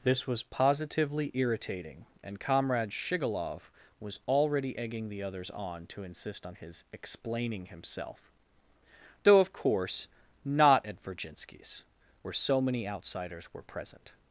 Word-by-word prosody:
This 130 Hz, 0 st, +3 dB
was 120 Hz, -3 st, -2 dB
positively 145 Hz, +1 st, +1 dB
irritating, 110 Hz, -10 st, -2 dB, 0.2 s
and 100 Hz, 0 st, -10 dB
Comrade 130 Hz, -5 st, +2 dB
Shigalov -, -, -2 dB, 0.3 s
was 105 Hz, -1 st, -7 dB
already 140 Hz, -1 st, +2 dB
egging 115 Hz, -2 st, -5 dB
the 100 Hz, -1 st, -7 dB
others 95 Hz, 0 st, -6 dB
on 85 Hz, -5 st, -8 dB
to 100 Hz, -, -10 dB
insist 90 Hz, +2 st, -4 dB
on 90 Hz, +2 st, -11 dB
his 85 Hz, -4 st, -9 dB
"explaining 115 Hz, -5 st, -4 dB
himself," 85 Hz, -4 st, -5 dB, 1.0 s
though, 205 Hz, -1 st, +11 dB
of 190 Hz, 0 st, +4 dB
course, 90 Hz, -1 st, 0 dB, 0.4 s
not 140 Hz, -2 st, +7 dB
at 105 Hz, -, -10 dB
Virginsky's, 95 Hz, -2 st, -6 dB, 0.4 s
where -, -, -8 dB
so 135 Hz, -1 st, +4 dB
many 125 Hz, -4 st, 0 dB
outsiders 90 Hz, -3 st, -5 dB
were -, -, -12 dB
present. -, -, -9 dB
115 Hz, 130 wpm, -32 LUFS, 95-135 Hz, 1.0 s, though